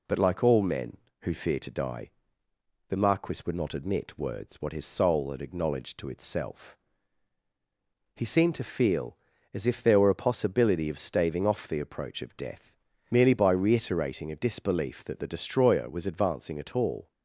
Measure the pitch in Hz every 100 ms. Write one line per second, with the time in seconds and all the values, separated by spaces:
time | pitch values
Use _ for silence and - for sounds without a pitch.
0 | - 98 95 92 123 113 98 69 60 -
1 | _ _ - 82 85 69 67 65 65 58
2 | 55 _ _ _ _ _ _ _ _ 95
3 | 101 95 - 90 - 85 76 76 82 92
4 | - - 69 53 50 - 76 78 - -
5 | 92 78 69 67 69 87 80 69 62 -
6 | 69 62 - 85 58 - - _ _ _
7 | _ _ _ _ _ _ _ _ _ _
8 | _ - 117 165 170 - 123 - 117 80
9 | 60 _ _ _ _ - 107 - 113 104
10 | 101 95 123 123 98 107 117 85 76 73
11 | - 101 85 85 104 104 - 78 73 -
12 | 67 - 60 - 64 - _ _ _ _
13 | _ 120 127 123 98 92 101 117 - 85
14 | 71 - 78 76 120 - 98 87 69 -
15 | - - - - - - 127 85 58 82
16 | 92 82 98 69 - 76 71 123 107 57
17 | - _